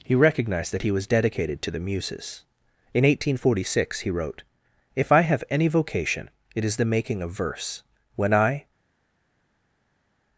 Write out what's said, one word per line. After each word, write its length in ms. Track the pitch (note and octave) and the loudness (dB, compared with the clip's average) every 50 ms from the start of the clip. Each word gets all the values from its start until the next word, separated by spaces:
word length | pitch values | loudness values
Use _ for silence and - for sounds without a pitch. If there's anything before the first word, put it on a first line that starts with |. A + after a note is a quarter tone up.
| - | 0
He 120 | - C3 | 2 4
recognized 560 | B2+ D3 D#3+ - - A#2 A2 F#2+ E2+ E2 - | 4 4 4 4 0 -4 -2 -4 -4 -4 -4
that 100 | - F#2+ | -6 -2
he 100 | - G#2+ | -2 0
was 160 | G2 G2 G2 | 0 0 0
dedicated 540 | - A#2+ A2+ A2 A2 - - E2+ D#2 D2 C#2+ | 2 2 2 2 2 0 -2 -4 -4 -4 -6
to 100 | - - | -6 -6
the 80 | D#2+ D#2+ | -6 -6
Muses. 640 | F2 G2 G2 F#2 - - - - - - - - _ _ _ _ _ _ _ _ _ _ - | -6 -4 -4 -6 -6 -8 -10 -10 -12 -14 -14 -16 _ _ _ _ _ _ _ _ _ _ 0
In 120 | B2 C3 | 4 4
eighteen 320 | C#3+ D3 - - D3+ C3+ | 4 2 2 0 -2 -2
forty 400 | B2 - C3+ A2+ F#2+ F2+ - - | 2 2 2 2 2 -2 0 0
six 240 | A#2+ F2+ - - - | -2 -2 -2 -6 -6
he 80 | - G#2 | -4 -2
wrote: 340 | F2 F2 D#2+ C#2+ - - - _ _ _ _ _ _ _ _ _ _ | -2 -2 -4 -6 -8 -12 -20 _ _ _ _ _ _ _ _ _ _
"If 160 | B2+ C3+ - | -4 2 4
I 100 | C#3+ D#3+ | 4 4
have 220 | F3 D#3 D#3+ B2 - _ | 6 4 0 -2 -2 _
any 160 | C#3 D3 D#3+ | -2 0 0
vocation, 640 | D#3+ D3+ E3 D#3 - - F#2+ D#2 - - D#2+ - - _ _ _ _ _ | 2 2 0 0 0 -4 -4 -4 -4 -6 -6 -8 -14 _ _ _ _ _
it 100 | A2+ G#2+ | -2 -2
is 120 | G#2+ G#2 | -2 0
the 120 | - A#2 A2+ | 0 0 2
making 320 | A2+ A2+ A2 - A#2 G2 | 2 0 0 -2 -4 -4
of 100 | F2 E2+ | -4 -6
verse. 520 | F#2 - F#2+ D#2 - - - - - - _ _ _ _ _ _ _ | -4 -4 -4 -4 -4 -6 -8 -10 -10 -12 _ _ _ _ _ _ _
When 180 | - G2+ G2+ G#2+ | -2 2 4 4
I 320 | G#2+ G#2+ A#2 C#3 C#3+ - _ _ _ _ _ _ _ _ _ _ _ _ _ _ _ _ _ _ _ _ _ _ _ _ _ _ _ _ _ _ _ _ _ _ | 4 4 2 0 -4 -12 _ _ _ _ _ _ _ _ _ _ _ _ _ _ _ _ _ _ _ _ _ _ _ _ _ _ _ _ _ _ _ _ _ _